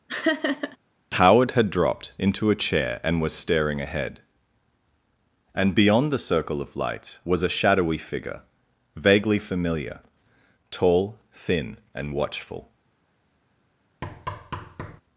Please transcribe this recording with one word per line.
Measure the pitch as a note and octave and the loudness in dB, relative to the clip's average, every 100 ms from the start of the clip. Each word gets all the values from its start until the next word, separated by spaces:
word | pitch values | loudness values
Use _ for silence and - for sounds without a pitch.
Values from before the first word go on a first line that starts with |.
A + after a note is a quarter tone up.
| _ - E4 D4+ C#4+ C#4 - - _ _ _ | _ -4 -4 -2 -4 -6 -8 -14 _ _ _
Howard | - F#2 A2+ B2+ | 6 8 8 6
had | B2+ G#2 | 2 2
dropped | F2 D2 A1+ - - | 2 0 0 -10 -2
into | G2 F#2+ G#2+ | -2 0 0
a | |
chair | G#2 - E2 B1+ A#1+ | 0 0 0 -2 -4
and | - E2+ | -2 0
was | D#2 | -2
staring | - - E2 D2+ C#2+ | -4 0 0 0 -4
ahead. | C#2+ D#2 B1 - _ _ _ _ _ _ _ _ _ _ _ _ _ | -6 -6 -8 -10 _ _ _ _ _ _ _ _ _ _ _ _ _
And | - G2 | -2 2
beyond | F2 G2+ A2 D3+ | 4 4 4 2
the | C3+ | -2
circle | - E2 - D2 | 0 -2 -2 -6
of | C2+ | -6
light | C2+ B1+ A1+ - - | -6 -6 -8 -14 -14
was | - F2+ | -2 0
a | F2 | 0
shadowy | - G#2 G2 E2 D#2+ | 0 2 2 2 -2
figure, | - C#2 C2 - _ _ _ _ _ | -6 -10 -8 -14 _ _ _ _ _
vaguely | - G2 G#2 G#2+ G#2 | 0 4 4 4 -2
familiar, | - F#2 E2+ D#2+ B1 - _ _ _ _ _ _ _ | -2 -4 -2 -4 -6 -12 _ _ _ _ _ _ _
tall, | - F#2 F2 G2 A2+ _ | 0 2 2 0 -8 _
thin, | - - F2 A#1+ A1+ _ | -14 -4 -4 -4 -14 _
and | B1+ C#2+ | -10 -6
watchful. | C#2+ C#2+ - - G1+ - _ _ _ _ _ _ _ _ _ _ _ _ _ - - - - - - - - - - _ | -4 -4 -6 -12 -16 -16 _ _ _ _ _ _ _ _ _ _ _ _ _ -16 -14 -14 -14 -14 -16 -16 -16 -16 -18 _